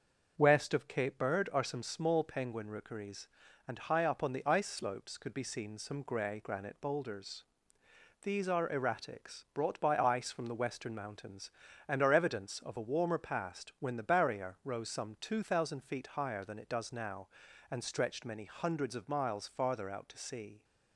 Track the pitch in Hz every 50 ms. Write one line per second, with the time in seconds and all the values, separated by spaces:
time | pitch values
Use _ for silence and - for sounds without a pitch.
0 | _ _ _ _ _ _ _ - 147 147 147 139 - - - 135 - - - 143
1 | 127 135 135 - 131 131 156 196 196 - - 139 127 - - 123 113 - - -
2 | 160 165 165 160 151 - - 139 131 123 110 113 107 107 107 104 - - 117 110
3 | 104 101 98 - - _ _ - - - - _ _ - 120 113 - - 160 165
4 | 170 156 135 - 156 135 127 131 - 143 156 196 208 - - - - 104 98 110
5 | _ - - - - 127 107 135 123 - - 127 107 104 107 104 - - 139 143
6 | 131 - 123 113 104 104 104 107 - - 107 98 98 104 - _ - 143 143 147
7 | 131 123 101 98 98 - - - - _ _ _ _ _ _ _ _ _ - -
8 | - - _ _ - 202 202 202 190 185 180 170 170 - - 139 127 123 113 -
9 | - - - - _ - - - - _ _ 143 147 - - - - 147 151 -
10 | - 123 123 123 120 - - - 123 117 120 110 120 117 - - - 120 113 107
11 | 101 104 107 - - 107 98 98 - - _ - - - - - - - 143 135
12 | 139 135 139 170 170 156 123 104 98 - - - - - - 123 110 110 135 165
13 | 175 170 170 156 - - 143 117 98 90 - - - - _ _ 147 127 123 117
14 | 107 - 170 185 170 135 107 101 95 92 92 _ _ 139 123 117 113 - - -
15 | 113 107 107 _ - - 214 220 202 - 190 170 160 147 156 135 - - 151 135
16 | 127 - - 147 143 135 113 98 98 98 107 107 107 _ 127 117 110 - - 120
17 | 113 104 95 95 95 _ - - - - - - - - 131 120 - - - -
18 | 127 - - - - 120 107 107 104 - - - - 170 170 147 143 117 113 120
19 | 98 - 143 147 135 120 104 101 - - - - 131 131 127 110 101 95 98 104
20 | - - - - - - 135 120 107 104 104 107 _ _ _ _ _ _ _